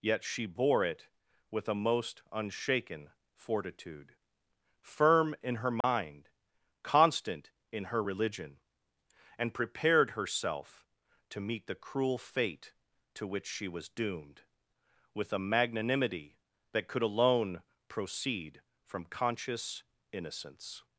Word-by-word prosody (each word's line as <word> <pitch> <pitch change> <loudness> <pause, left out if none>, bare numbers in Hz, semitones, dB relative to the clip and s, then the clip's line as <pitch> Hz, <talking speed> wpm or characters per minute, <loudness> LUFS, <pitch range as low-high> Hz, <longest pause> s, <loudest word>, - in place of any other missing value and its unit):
Yet 110 +1 +2
she 115 - -2
bore 90 -6 +3
it - - -3 0.4
with 110 0 -3
a 105 - +1
most 115 +3 0
unshaken 105 - -2 0.3
fortitude, 75 -4 -6 0.7
firm 155 0 +6
in 125 -1 -1
her 125 +2 -1
mind; 110 - 0 0.5
constant 145 - +5 0.2
in 105 -3 -5
her 115 +3 0
Religion; 100 -8 -3 0.8
and 120 -1 -1
prepared 125 +7 +4
herself - - -3 0.4
to 105 - -8
meet 110 +2 -5
the - - -4
cruel 130 -2 -1
fate 110 - -3 0.4
to 105 - -7
which 100 0 -5
she 100 - -4
was 85 -2 -9
doomed, 85 -11 -5 0.7
with - - -4
a - - +2
magnanimity 115 - +1 0.3
that - - 0
could 125 - -2
alone 115 -4 +4 0.3
proceed 100 - -4 0.2
from - - -8
conscious 120 +4 -3 0.3
Innocence. - - -9
110 Hz, 115 wpm, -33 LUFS, 95-120 Hz, 0.8 s, firm